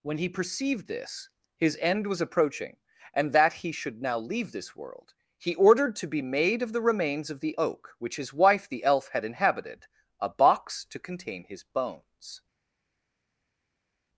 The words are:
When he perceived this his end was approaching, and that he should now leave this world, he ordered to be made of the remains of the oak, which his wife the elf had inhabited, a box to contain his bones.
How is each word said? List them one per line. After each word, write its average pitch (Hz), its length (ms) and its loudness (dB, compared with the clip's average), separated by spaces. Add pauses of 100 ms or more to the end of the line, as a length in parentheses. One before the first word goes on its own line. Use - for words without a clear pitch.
When 151 160 -4
he 175 120 -2
perceived 220 580 -4
this - 420 -10 (280)
his 160 220 2
end 196 280 0
was 185 140 -4
approaching, 151 560 0 (360)
and 143 180 0
that 151 220 6
he - 180 -8
should 117 300 -8
now 127 160 -2
leave 151 340 -6
this - 240 -10
world, - 380 -14 (240)
he 175 180 -4
ordered 226 420 8
to 170 100 -8
be 147 140 -2
made 160 400 0
of 220 120 -6
the 233 80 -2
remains 156 480 0
of 139 100 -8
the 156 180 -4
oak, - 420 -4
which 117 180 -6
his 131 160 -8
wife 190 360 4
the 123 140 -8
elf 139 300 2
had 110 120 -2
inhabited, 113 640 -2 (320)
a 101 100 -2
box - 560 2
to - 140 -14
contain 107 460 -10
his 95 180 -14
bones. - 760 -8 (1800)